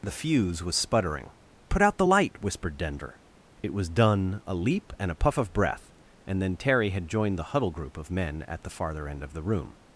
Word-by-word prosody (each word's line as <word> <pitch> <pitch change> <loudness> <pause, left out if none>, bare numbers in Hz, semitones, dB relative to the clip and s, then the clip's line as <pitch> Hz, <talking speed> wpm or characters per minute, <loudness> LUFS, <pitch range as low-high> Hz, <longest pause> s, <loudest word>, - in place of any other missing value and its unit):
The - - -5
fuse 105 - +1
was 85 -2 -2
sputtering. - - +1 0.4
"Put 195 - +1
out 205 0 +7
the 190 - +5
light!" 190 -1 +5
whispered 95 -6 -4
Denver. 75 -4 -7 0.4
It - - -4
was 100 -4 -2
done 100 0 +3
a 95 - -5
leap 95 - -1
and 100 -3 -2
a - - -5
puff 145 - +2
of 115 -11 0
breath, - - 0 0.3
and 95 0 -2
then 95 -1 0
Terry 115 0 +3
had 95 -3 -4
joined 105 0 0
the 80 - -7
huddle 145 -11 +1
group 80 -1 -10
of 80 +2 -11
men 80 -4 -3
at - - -10
the - - -10
farther 75 -2 -6
end 70 -1 -9
of 75 - -12
the 80 - -8
room. 100 -3 -3
95 Hz, 225 wpm, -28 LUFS, 80-110 Hz, 0.4 s, out